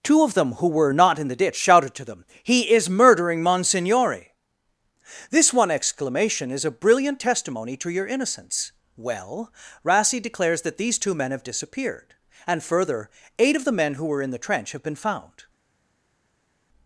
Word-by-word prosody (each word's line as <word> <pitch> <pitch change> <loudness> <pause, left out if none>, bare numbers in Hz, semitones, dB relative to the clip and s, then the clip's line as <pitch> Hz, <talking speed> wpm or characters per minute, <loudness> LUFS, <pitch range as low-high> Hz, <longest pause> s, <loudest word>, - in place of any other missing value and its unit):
Two 305 +2 +5
of 295 - 0
them 155 -10 0
who 175 - -1
were 155 -4 +1
not 160 +3 +5
in 150 -3 -5
the 125 - -7
ditch 195 - -1
shouted 175 -8 +5
to 135 - -12
them, 105 -8 -17 0.2
He 240 -1 +2
is 225 -5 +4
murdering 185 -6 +5
monsignore!' 185 +6 +1 1.0
This 325 -3 +6
one 235 -5 +3
exclamation 140 - -2
is 140 +3 -4
a 155 - -2
brilliant 245 - +1
testimony 155 - -4
to 170 - -7
your 190 +2 -4
innocence. 260 +2 -5 0.3
Well, 225 0 -10 0.3
Rassi 215 +4 +3
declares 170 -8 -2
that 160 -2 -7
these 225 +3 -1
two 200 -4 -2
men 135 -4 -5
have 135 -1 -8
disappeared, 270 - -8 0.3
and 175 -3 -2
further, 165 - -3 0.3
eight 280 +7 +4
of 300 - -6
the 285 - 0
men 150 - -1
who 155 +4 -7
were 145 -3 -3
in 135 - -6
the 125 - -8
trench - - -4
have - - -13
been 155 -1 -7
found. - - -8
180 Hz, 175 wpm, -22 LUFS, 145-235 Hz, 1.0 s, This